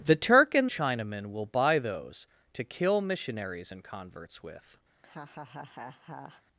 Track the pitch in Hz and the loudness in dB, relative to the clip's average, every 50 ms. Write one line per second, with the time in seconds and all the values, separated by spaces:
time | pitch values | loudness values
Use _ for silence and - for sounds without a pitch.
0 | 151 160 160 156 - - 233 262 302 294 - 285 262 247 - - 151 135 123 117 | 6 4 4 4 6 8 8 8 8 8 4 2 2 2 -2 0 0 0 0 0
1 | 107 104 104 101 101 104 101 107 107 104 - 127 131 151 160 151 120 110 95 80 | -2 -4 -6 -6 -6 -6 -6 -6 -6 -2 2 2 4 4 4 4 2 0 -4 -4
2 | 64 64 - - - _ _ _ _ _ _ - 117 _ - - 175 185 208 208 | -8 -10 -12 -14 -14 _ _ _ _ _ _ -10 -10 _ -4 0 2 2 2 2
3 | 196 190 190 175 - - 117 110 101 95 90 85 90 - 95 95 - - - 98 | 0 -2 -4 -4 -4 -6 -6 -6 -6 -8 -8 -10 -10 -12 -14 -14 -14 -14 -12 -12
4 | 92 92 85 85 82 - - - - 82 80 80 - - - _ _ _ _ _ | -12 -14 -14 -16 -16 -16 -16 -14 -14 -14 -14 -16 -20 -20 -20 _ _ _ _ _
5 | - - - 160 147 143 - 156 147 120 139 143 151 143 - 139 117 127 - _ | -20 -20 -18 -16 -16 -16 -16 -16 -16 -14 -14 -16 -16 -16 -14 -14 -14 -14 -16 _
6 | - - 151 139 139 - - - _ _ _ | -18 -16 -16 -14 -16 -18 -20 -20 _ _ _